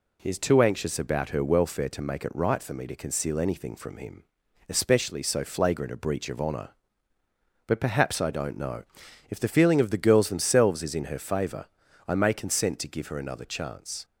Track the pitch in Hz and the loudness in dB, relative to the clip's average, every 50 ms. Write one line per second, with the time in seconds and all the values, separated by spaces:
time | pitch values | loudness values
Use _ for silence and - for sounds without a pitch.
0 | _ _ _ _ - 95 92 - - - 135 131 120 110 98 - - 85 - - | _ _ _ _ -8 -6 -6 -6 2 6 6 6 6 4 2 0 -4 -6 -4 -6
1 | 73 64 76 71 69 - - 73 69 69 85 87 87 80 - - 71 69 - - | -2 -2 -2 -2 -2 -2 -2 -2 2 4 4 4 4 2 -2 -6 -6 -6 -6 -6
2 | 73 71 69 71 - - - 71 85 101 131 - - - 71 65 65 65 67 - | -6 -6 -6 -6 -6 -6 -4 -2 0 0 0 -2 -4 -10 -10 -8 -8 -10 -10 -10
3 | - 76 - - - 80 76 78 85 95 87 - - 62 57 - - 52 50 - | -8 -6 -4 -4 -2 -2 -2 0 0 -2 -2 -4 -8 -12 -12 -10 -12 -12 -12 -12
4 | 65 52 - - _ _ _ _ _ _ _ _ _ - 90 - - - 127 120 | -14 -14 -14 -18 _ _ _ _ _ _ _ _ _ -4 -4 -4 4 4 4 4
5 | - - 90 71 - - - 76 69 - - - 92 90 87 73 71 60 62 - | 4 -2 -6 -6 -4 -2 -2 -2 -4 -4 0 2 2 2 2 0 -4 -8 -8 -6
6 | - 78 73 67 - - 64 60 76 78 73 57 50 - _ _ _ _ _ _ | -2 -2 -2 -2 -4 -8 -6 -4 -4 -4 -4 -6 -8 -12 _ _ _ _ _ _
7 | _ _ _ _ _ _ _ _ _ _ _ _ _ - 117 - - 123 101 143 | _ _ _ _ _ _ _ _ _ _ _ _ _ -2 0 0 0 0 2 2
8 | 120 - - - 90 80 69 76 71 71 55 - 71 65 60 57 - _ _ - | 2 2 0 -2 -2 -2 -2 -4 -6 -6 -6 -6 -6 -6 -6 -8 -12 _ _ -20
9 | - - - - _ _ 104 - - 113 - 151 165 170 165 147 123 98 107 95 | -20 -20 -20 -20 _ _ -6 -4 -4 2 4 6 6 6 6 4 4 2 0 4
10 | - 110 110 110 101 - 98 82 - - - 127 117 101 85 76 82 76 80 80 | 6 8 8 8 6 4 0 -2 0 4 6 6 6 6 4 0 -6 -4 -4 -4
11 | 71 73 78 - - - 98 95 98 87 - - - _ _ _ _ _ _ _ | -4 -4 -6 -8 -4 -2 -2 0 0 -2 -4 -10 -12 _ _ _ _ _ _ _
12 | _ - 90 95 104 107 110 - - 95 - - - 95 67 - - 71 - 80 | _ -2 0 2 2 2 2 0 -4 -4 -2 0 0 -2 -2 -4 -10 -8 -8 -8
13 | 73 - 78 71 69 67 65 58 64 _ - - 82 67 52 - _ - - - | -8 -6 -8 -8 -6 -8 -8 -10 -10 _ -8 -6 -6 -8 -8 -12 _ -12 -12 -12
14 | - _ _ _ | -12 _ _ _